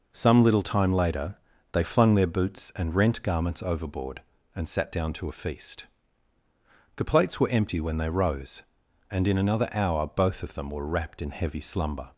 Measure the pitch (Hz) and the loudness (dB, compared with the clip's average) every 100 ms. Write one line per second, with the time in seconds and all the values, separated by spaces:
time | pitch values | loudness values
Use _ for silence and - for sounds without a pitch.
0 | _ - 117 120 113 107 - 104 95 92 | _ 0 6 8 8 4 2 2 2 2
1 | 87 69 78 - _ _ _ 85 85 - | 0 -2 -6 -10 _ _ _ -2 0 4
2 | 113 104 90 90 92 - - - 85 87 | 6 6 4 0 -2 -4 -12 -6 -2 2
3 | 110 113 - 85 85 - 92 82 78 71 | 2 2 -2 -2 -2 -4 -4 -4 -4 -8
4 | 67 65 _ _ _ - 80 - - 87 | -10 -12 _ _ _ -8 -4 -4 -4 -4
5 | 80 78 82 - 90 69 - - - _ | -4 -4 -8 -8 -8 -8 -12 -14 -18 _
6 | _ _ _ _ _ _ _ _ _ - | _ _ _ _ _ _ _ _ _ -8
7 | 107 156 - - 123 120 104 85 80 80 | 2 2 2 0 0 2 0 -2 -2 -2
8 | 80 87 90 69 65 - _ _ _ _ | -2 0 0 -2 -8 -12 _ _ _ _
9 | _ 95 95 95 101 107 117 107 98 80 | _ 0 2 2 2 0 -2 0 0 0
10 | 76 - 95 - - - 71 73 73 82 | -2 0 0 0 -10 -8 -8 -6 -4 -4
11 | 82 - 76 - 82 76 - 95 78 69 | -4 -8 -10 -4 -4 -4 -6 -2 -2 -4
12 | 64 | -10